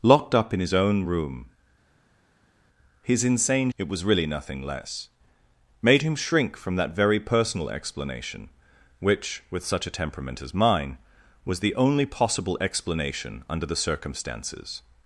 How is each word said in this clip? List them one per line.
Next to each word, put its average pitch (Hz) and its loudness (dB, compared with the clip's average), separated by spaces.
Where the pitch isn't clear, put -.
Locked 135 8
up 113 4
in 95 0
his 90 0
own 98 4
room! 76 -2
His 120 0
insane 127 2
it 92 -4
was 87 -4
really 95 4
nothing 69 -6
less - -10
made 135 6
him 156 0
shrink 139 0
from 90 -4
that 85 0
very 104 4
personal 104 0
explanation 62 -10
which - -2
(with 90 -6
such 90 -2
a - -8
temperament 71 -6
as 67 -12
mine) 85 2
was 90 -4
the 101 0
only 139 2
possible 107 -2
explanation 73 -4
under 80 -2
the 82 -4
circumstances. - -6